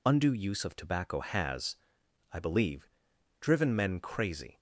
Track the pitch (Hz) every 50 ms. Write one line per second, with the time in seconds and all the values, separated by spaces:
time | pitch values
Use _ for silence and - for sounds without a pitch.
0 | _ 131 143 147 147 147 127 110 98 98 101 - - 92 - - 85 80 92 87
1 | 87 _ - 71 - - - 101 82 69 65 64 - - - _ _ _ _ _
2 | _ _ _ _ _ _ - 82 80 85 85 110 110 80 69 69 - _ _ _
3 | _ _ _ _ _ _ _ _ - - 160 147 160 135 117 104 101 95 92 87
4 | - - - - 110 95 82 73 62 - - _